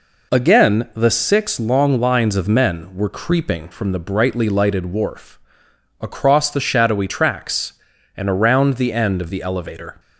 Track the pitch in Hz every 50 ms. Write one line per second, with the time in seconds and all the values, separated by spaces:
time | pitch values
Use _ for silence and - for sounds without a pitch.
0 | _ _ _ _ _ _ - 127 123 147 202 247 196 113 104 110 120 - - 117
1 | 113 117 - - - - 202 214 214 - - - 113 110 127 135 143 143 139 117
2 | 117 127 123 123 117 110 98 98 87 98 107 127 131 101 85 82 82 92 92 92
3 | 104 98 - - - - 175 170 - - 95 82 78 - - - 101 98 92 90
4 | 80 98 98 104 117 131 - 120 117 107 98 101 101 104 98 92 87 90 90 107
5 | 107 85 62 - - - - - - _ _ _ _ _ _ _ _ _ _ _
6 | - - - - - 139 143 151 143 - - 147 - - - 123 117 110 110 101
7 | 98 95 - - 160 143 101 85 - - - - - - _ _ _ _ _ _
8 | _ _ _ - 98 98 95 95 107 117 127 135 139 139 131 117 127 123 90 117
9 | 113 101 95 90 90 82 98 90 73 92 95 92 85 82 80 80 85 82 - _
10 | _ _ _